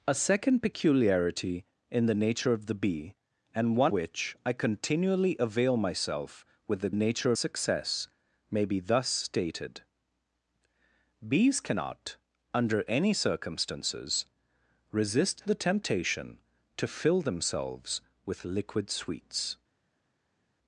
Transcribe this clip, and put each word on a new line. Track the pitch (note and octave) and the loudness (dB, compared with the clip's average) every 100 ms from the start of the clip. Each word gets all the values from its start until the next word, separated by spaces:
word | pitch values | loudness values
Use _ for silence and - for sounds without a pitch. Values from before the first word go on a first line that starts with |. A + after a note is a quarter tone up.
| - | 0
A | |
second | C#3 - G3+ C#4 B3+ | 0 2 2 4 2
peculiarity | A3 - E3+ C3+ G#2+ F#2 F2 - F#2+ F2+ - _ _ | 0 2 4 6 6 4 2 -2 -4 -6 -8 _ _
in | B2 A2+ | 0 2
the | |
nature | G#2 G#2+ A#2 C3 | 4 2 2 0
of | A2+ | 0
the | G#2+ | 0
bee, | G#2 G#2+ D#2+ E2 _ _ _ _ | -2 0 -2 -8 _ _ _ _
and | A2+ A#2 A2+ | -2 2 4
one | B2 | 4
which | G2+ E2 - - - | 2 -2 -6 -8 -6
I | B2 | -4
continually | B2 B2+ G#2 - D3+ F#3 F#3 F#3 - | 0 0 -2 -2 0 2 2 0 2
avail | A#2 G#2+ B2+ A#2+ | 0 2 2 2
myself | G2 D#2+ - D2 C#2+ - _ _ - | 0 -2 -4 -4 -6 -14 _ _ -4
with | G2+ | -2
the | G2 | 0
nature | G2+ A2 A#2 B2+ A2+ | 2 2 2 2 2
success, | - - - E2+ - - - _ _ _ _ | 0 -2 0 0 -2 -6 -8 _ _ _ _
may | G#2+ G2+ | -2 0
be | G2 | 0
thus | F2+ B2 B2+ | 2 0 2
stated. | - - A#2 F2 - C2+ - _ _ _ _ _ _ _ _ _ _ _ _ _ _ A2 | -4 -4 -2 -2 -6 -12 -14 _ _ _ _ _ _ _ _ _ _ _ _ _ _ 0
BEES | C#3+ B3+ C4 | 4 4 2
CANNOT, | - G2+ C2+ - - - _ _ _ | -2 -4 -4 -8 -14 -16 _ _ _
UNDER | A#2+ A#2 G#2+ - | 0 2 2 0
ANY | A#2+ G3+ | 0 2
CIRCUMSTANCES, | G3+ A2+ E2 - D#2+ - D2 - A#1 C2+ - - _ _ _ _ _ _ | 2 0 -2 -4 -6 -6 -4 -6 -6 -4 -4 -6 _ _ _ _ _ _
RESIST | G#2+ G#2+ A2+ F#3+ - G3 | -2 2 2 0 -2 -4
THE | |
TEMPTATION | G#3 F3 G#3 - G2 E2 - B1+ A#1 _ _ _ - | 0 0 0 0 -2 0 -4 -8 -16 _ _ _ -6
TO | A#2+ | -6
FILL | - D3+ F#3 | 0 2 2
THEMSELVES | C#3 F2 - D#2+ C2 B1+ - - _ _ - | 0 -2 -2 -2 -4 -8 -8 -10 _ _ -8
WITH | F#2 | -8
LIQUID | F2+ G2 - G#2+ G2 | -4 -4 -2 -4 -4
SWEETS. | - - D2+ _ - - - _ _ _ _ _ _ _ _ _ _ | -8 -6 -8 _ -8 -6 -10 _ _ _ _ _ _ _ _ _ _